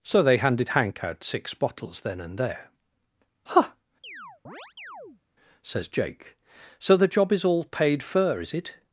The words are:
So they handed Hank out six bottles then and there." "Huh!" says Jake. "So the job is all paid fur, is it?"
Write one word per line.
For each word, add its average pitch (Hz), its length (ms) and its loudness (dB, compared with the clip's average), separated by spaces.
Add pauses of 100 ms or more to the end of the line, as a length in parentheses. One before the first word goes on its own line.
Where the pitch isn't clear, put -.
So 202 200 2
they 131 140 6
handed 120 320 2
Hank 110 340 0
out 82 200 -6
six - 300 -8
bottles - 480 -6
then 95 180 -8
and 87 200 -10
there." 120 320 -6 (720)
"Huh!" - 300 4 (1900)
says - 240 -6
Jake. - 500 -6 (420)
"So - 180 6
the 190 100 4
job 196 240 2
is 196 140 0
all 170 180 2
paid 147 400 0
fur, 170 380 0
is - 120 -8
it?" 170 220 -8 (180)